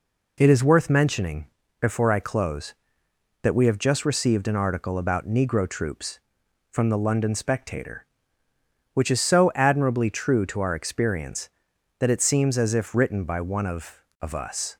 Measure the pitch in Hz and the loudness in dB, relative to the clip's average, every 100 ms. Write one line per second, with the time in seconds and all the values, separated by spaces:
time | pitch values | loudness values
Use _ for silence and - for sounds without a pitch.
0 | _ _ _ _ 139 131 135 165 - 143 | _ _ _ _ 6 6 6 4 4 2
1 | 147 - 87 76 73 _ _ _ 117 - | 2 0 -4 -6 -12 _ _ _ -4 0
2 | 117 104 - 113 87 73 - - _ _ | 2 2 -2 -2 -2 -4 -10 -20 _ _
3 | _ _ _ _ 117 95 123 104 135 143 | _ _ _ _ 0 4 2 2 0 0
4 | 151 135 127 110 104 107 98 87 - 92 | -2 0 0 0 0 -2 -2 -2 -4 -4
5 | 90 90 92 113 131 113 92 - 80 67 | -2 -2 0 -2 0 0 -2 -4 -6 -6
6 | - - _ _ _ _ _ - 117 107 | -12 -14 _ _ _ _ _ -2 0 0
7 | 107 110 110 107 - 131 - 71 - - | 0 0 -2 -4 -4 -6 -6 -12 -12 -16
8 | _ _ _ _ _ _ _ _ _ - | _ _ _ _ _ _ _ _ _ -2
9 | 131 127 - 180 180 - 135 143 135 120 | 0 0 4 4 4 4 4 4 0 0
10 | 113 - - 123 98 101 95 82 - - | -2 -2 0 0 0 -2 -2 -4 -6 -2
11 | 117 90 69 - - _ _ _ _ _ | -2 -2 -6 -12 -14 _ _ _ _ _
12 | 123 120 - 143 139 123 113 113 107 117 | 0 0 2 2 2 2 0 0 0 0
13 | 131 101 85 85 87 101 98 85 - - | 0 -2 -4 -6 -4 -4 -4 -6 -10 -20
14 | _ _ 78 78 60 - - | _ _ -8 -8 -8 -8 -8